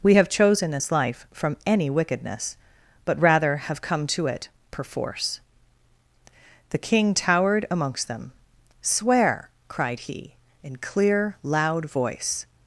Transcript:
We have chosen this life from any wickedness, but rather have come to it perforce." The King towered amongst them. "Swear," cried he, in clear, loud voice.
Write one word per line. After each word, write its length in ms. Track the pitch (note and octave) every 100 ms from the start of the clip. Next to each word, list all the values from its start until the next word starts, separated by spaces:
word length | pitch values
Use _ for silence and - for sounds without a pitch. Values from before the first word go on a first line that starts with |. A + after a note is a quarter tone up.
We 120 | G3+
have 140 | G3+ F#3
chosen 420 | - G3+ G#3 E3
this 220 | C#3+ -
life 340 | D#3+ B2 A#2 -
from 240 | - D#3 D3 -
any 240 | G#3+ D3
wickedness, 680 | C#3+ D#3+ A#2+ - G#2 - - _ _ _ _
but 140 | - C#3+
rather 380 | E3 D#3+ D3+ C#3+
have 260 | - D3+
come 240 | - D#3+ D3+
to 180 | - D3+
it 220 | A#2+ - _ _
perforce." 720 | - C3+ C3+ B2 - - - _ _ _ _ _ _ _ _ _ _ - _ _
The 80 | -
King 360 | - A3 G#3
towered 520 | F#3 - F3 F#3+ G#3 -
amongst 360 | F3 C#3 A#2+ -
them. 260 | A2+ A#2+ _ _ _ _ _
"Swear," 680 | - - A3 B3 G3 A2 - _ _
cried 320 | - C3 B2
he, 340 | - - D3 _ _ _
in 140 | D3 B2+
clear, 600 | - G3+ G3+ G3+ G#3 -
loud 440 | D3 D3+ D#3 E3
voice. 640 | D#3 C3+ A#2+ - - - - _